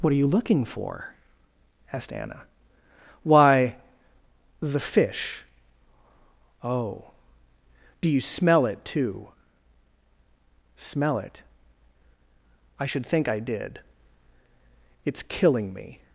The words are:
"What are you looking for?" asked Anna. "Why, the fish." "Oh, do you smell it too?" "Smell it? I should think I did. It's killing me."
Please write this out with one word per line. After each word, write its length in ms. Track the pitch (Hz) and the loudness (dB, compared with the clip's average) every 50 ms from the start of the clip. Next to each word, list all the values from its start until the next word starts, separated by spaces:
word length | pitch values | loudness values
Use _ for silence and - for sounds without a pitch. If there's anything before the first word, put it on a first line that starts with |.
"What 100 | - 156 | 2 2
are 60 | 143 | 2
you 100 | 139 139 | 2 2
looking 380 | 143 156 226 - - 220 143 120 | 2 2 0 2 2 2 2 2
for?" 500 | - - 107 98 92 87 - - - - _ _ _ _ _ _ _ _ _ _ _ _ _ _ - - | -2 -6 -8 -8 -8 -8 -10 -12 -16 -18 _ _ _ _ _ _ _ _ _ _ _ _ _ _ -12 -10
asked 180 | 131 - - | -10 -10 -10
Anna. 300 | 110 107 - 107 107 - - _ _ _ _ _ _ _ _ _ _ - - - - _ _ | -10 -10 -10 -10 -12 -16 -20 _ _ _ _ _ _ _ _ _ _ -20 -20 -20 -20 _ _
"Why, 520 | 156 156 151 147 139 139 131 127 120 - - - _ _ _ _ _ _ _ _ _ _ _ _ _ _ _ | 6 8 10 10 8 8 6 4 0 -2 -10 -20 _ _ _ _ _ _ _ _ _ _ _ _ _ _ _
the 200 | 160 143 139 143 | -6 -2 -2 -2
fish." 680 | - - - 220 147 95 - - - - - - - _ _ _ _ _ _ _ _ _ _ _ _ _ _ _ _ _ _ _ _ _ _ _ - | -4 0 2 2 2 2 -2 -8 -8 -8 -10 -12 -16 _ _ _ _ _ _ _ _ _ _ _ _ _ _ _ _ _ _ _ _ _ _ _ -6
"Oh, 480 | 120 127 123 117 101 - - - - - _ _ _ _ _ _ _ _ _ _ _ _ _ - - _ _ | -4 -4 -2 -4 -4 -8 -10 -16 -20 -20 _ _ _ _ _ _ _ _ _ _ _ _ _ -20 -20 _ _
do 80 | - 165 | -2 0
you 100 | 147 131 | 0 0
smell 440 | - - - - 180 170 170 160 127 | 0 -2 -2 2 4 4 4 4 4
it 180 | 110 98 - - | 0 -2 -6 -10
too?" 460 | - - 151 131 110 - 101 101 - _ _ _ _ _ _ _ _ _ _ _ _ _ _ _ _ _ _ _ _ _ _ _ _ _ _ _ _ _ | -6 -2 -2 -2 -2 -4 -8 -14 -16 _ _ _ _ _ _ _ _ _ _ _ _ _ _ _ _ _ _ _ _ _ _ _ _ _ _ _ _ _
"Smell 440 | - - - - 143 143 151 135 104 | -14 -12 -6 -4 -2 -2 0 -2 -2
it? 240 | - - - - - - _ _ _ - _ _ _ _ _ _ _ _ _ _ _ _ _ _ _ _ _ _ _ _ _ - | -6 -8 -16 -20 -20 -20 _ _ _ -20 _ _ _ _ _ _ _ _ _ _ _ _ _ _ _ _ _ _ _ _ _ -8
I 60 | 139 | -8
should 200 | 131 - 147 123 | -4 -4 -6 -4
think 240 | - - 160 151 123 | 0 0 0 0 0
I 100 | 113 107 | -4 -4
did. 400 | 113 123 113 101 107 98 - - - _ _ _ _ _ _ _ _ - _ _ _ _ _ _ _ _ _ _ _ _ _ _ _ | -4 -6 -6 -6 -6 -10 -12 -18 -20 _ _ _ _ _ _ _ _ -20 _ _ _ _ _ _ _ _ _ _ _ _ _ _ _
It's 180 | 147 135 - - | -6 -6 -6 -10
killing 500 | - - - 190 165 131 117 104 95 95 | -10 -4 2 2 2 2 2 -4 -6 -10
me." 280 | 101 104 - 127 - _ _ | -12 -14 -16 -20 -20 _ _